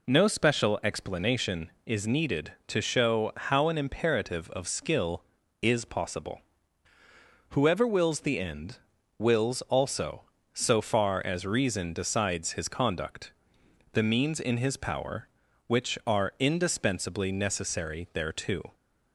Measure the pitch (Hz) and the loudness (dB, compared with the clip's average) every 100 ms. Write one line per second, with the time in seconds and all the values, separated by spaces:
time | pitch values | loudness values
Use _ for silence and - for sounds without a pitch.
0 | - 135 208 - 156 - 107 104 104 - | 6 6 6 4 2 4 2 2 0 -2
1 | - 90 101 127 - 87 82 _ - 107 | -6 -2 0 0 -2 -4 -6 _ -4 -2
2 | 107 139 160 80 73 - - 113 - 131 | 0 0 0 -2 -6 -16 -4 -4 0 2
3 | 117 113 110 - - 139 156 160 139 - | 4 2 -2 -6 0 2 2 0 -4 -2
4 | 165 123 - 85 80 92 90 - - 151 | 0 0 -2 -6 -6 -8 -6 -6 -2 0
5 | 87 87 _ _ _ _ 110 120 - - | 0 -4 _ _ _ _ 2 2 -2 -6
6 | 85 - - - _ _ _ _ _ _ | -4 -6 -10 -12 _ _ _ _ _ _
7 | - - - _ _ 143 143 185 240 196 | -20 -20 -20 _ _ 2 4 4 2 4
8 | 165 151 156 104 90 73 80 - _ _ | 2 0 -2 -2 -4 -6 -12 -14 _ _
9 | _ _ 113 113 113 127 - 127 135 - | _ _ 4 4 2 -2 0 2 2 -2
10 | 78 - _ _ _ - - 113 - 113 | -6 -8 _ _ _ -4 2 2 4 2
11 | 101 95 95 90 95 117 135 101 87 82 | 4 0 -2 -4 0 0 2 0 -4 -4
12 | - 117 101 87 82 - 82 - 123 85 | -2 0 0 -2 -4 -6 -6 0 0 0
13 | - - - _ _ _ _ _ _ - | -8 -10 -20 _ _ _ _ _ _ 0
14 | 110 117 143 156 - 120 135 - - 71 | 2 2 0 -2 -2 0 -2 -2 -4 -4
15 | - - - _ _ _ - 117 - - | -6 -10 -10 _ _ _ 0 0 0 -6
16 | - 104 98 _ 135 170 175 - 107 92 | 0 0 0 _ 0 2 0 0 0 0
17 | - 90 95 95 98 - 98 - 82 78 | -4 -2 -2 0 -2 -2 -4 -4 -6 -8
18 | 87 90 78 - - 87 - _ _ _ | -8 -4 -4 -4 -4 -6 -6 _ _ _
19 | _ | _